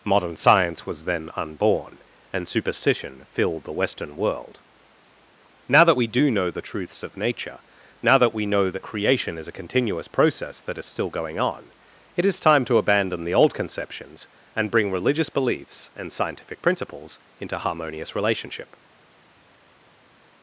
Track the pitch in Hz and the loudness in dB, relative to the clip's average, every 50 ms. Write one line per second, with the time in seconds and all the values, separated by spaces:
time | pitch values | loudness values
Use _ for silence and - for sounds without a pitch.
0 | _ 101 95 101 90 85 85 - - 123 110 95 92 87 82 - - 98 85 76 | _ 4 4 4 4 0 -6 4 6 8 8 8 6 2 -2 -6 -8 -8 -8 -6
1 | 80 90 87 82 78 82 - - 82 78 78 - 104 107 98 80 73 - - - | -4 -2 -2 -2 -4 -6 -6 -6 -6 -6 -2 0 2 2 2 2 -2 -8 -18 -20
2 | - _ _ _ _ _ - 95 90 - - 113 - 95 85 - - 139 131 - | -20 _ _ _ _ _ -6 -6 -6 -2 -4 -2 -2 -2 -4 0 0 0 0 0
3 | - 73 67 65 67 _ _ - 107 92 82 78 71 80 78 85 95 - - - | -4 -12 -14 -16 -20 _ _ 0 0 0 0 -4 -8 -6 -2 -2 -2 -2 -4 -8
4 | 85 73 73 80 104 104 80 62 60 - - - _ _ _ _ _ _ _ _ | -10 -10 -4 -2 -2 -2 -2 -4 -8 -14 -18 -20 _ _ _ _ _ _ _ _
5 | _ _ _ _ _ _ _ _ _ _ _ _ _ - 127 147 170 165 147 127 | _ _ _ _ _ _ _ _ _ _ _ _ _ 4 6 6 8 6 6 4
6 | 120 113 101 127 147 143 113 101 92 90 82 87 - - - 104 92 - - - | 2 2 2 2 2 4 2 2 0 0 -2 -4 -8 -6 -6 -6 -6 -6 -8 -12
7 | - 80 - 95 104 120 120 - - - - - _ _ _ - - - - _ | -12 -10 -6 -2 -2 -2 -2 -4 -8 -10 -12 -14 _ _ _ -20 -20 -20 -16 _
8 | - 117 127 131 123 117 110 110 107 104 101 101 98 92 87 95 - - - 104 | 4 4 6 6 6 4 2 -2 -2 2 2 2 2 2 0 -6 -10 -8 -6 0
9 | 101 113 135 123 - 101 85 80 78 82 - - 87 85 - 127 127 110 90 82 | 2 2 2 2 0 -6 -6 -8 -10 -10 -10 -12 -12 -2 0 0 0 0 -2 -4
10 | 78 - - - 147 160 - - - 73 - - - - 90 82 - - - - | -6 -2 2 4 4 4 2 -2 -8 -8 -10 -10 -8 -8 -8 -8 -8 -10 -4 -4
11 | 101 87 80 87 82 78 80 92 123 113 82 - - - _ _ _ _ - - | -4 -2 -2 -4 -4 -4 -2 -2 -2 -2 -2 -6 -14 -20 _ _ _ _ -20 -20
12 | _ _ _ - 175 196 180 - - 156 151 143 123 - 123 110 92 101 101 101 | _ _ _ 0 0 0 0 4 4 6 6 6 4 4 4 4 4 4 2 2
13 | 98 92 87 85 82 85 90 110 147 151 - - 92 82 - - 76 - - - | 2 0 -2 -4 -2 0 4 4 4 4 4 -2 -6 -6 -6 -8 -8 -10 -12 -16
14 | 71 67 78 - - _ _ _ _ _ _ 110 107 104 117 113 104 101 92 92 | -16 -16 -18 -20 -20 _ _ _ _ _ _ -4 -2 2 2 0 2 2 -2 0
15 | 92 123 147 151 156 - _ 143 135 123 98 69 69 - - - - - _ - | 0 0 0 0 -2 -2 _ 0 0 0 -2 -2 -6 -14 -14 -14 -14 -14 _ -10
16 | 95 85 - - 104 82 76 - - - - _ - 170 185 - - - - 71 | -10 -10 -4 -4 -4 -4 -4 -10 -14 -16 -16 _ 0 0 0 0 -6 -10 -10 -14
17 | 76 78 - - _ _ _ _ 101 92 95 85 - 95 82 82 82 80 78 78 | -14 -14 -16 -18 _ _ _ _ -8 -6 -6 -4 -2 -4 -4 -4 -6 -8 -6 -8
18 | 80 - - 107 101 110 113 - - 73 - - - _ - _ _ _ _ _ | -10 -6 -4 -2 0 0 0 -2 -4 -10 -12 -12 -14 _ -20 _ _ _ _ _
19 | _ _ _ _ _ _ _ _ _ _ _ _ _ _ _ _ _ _ _ _ | _ _ _ _ _ _ _ _ _ _ _ _ _ _ _ _ _ _ _ _
20 | _ _ _ _ _ _ _ _ | _ _ _ _ _ _ _ _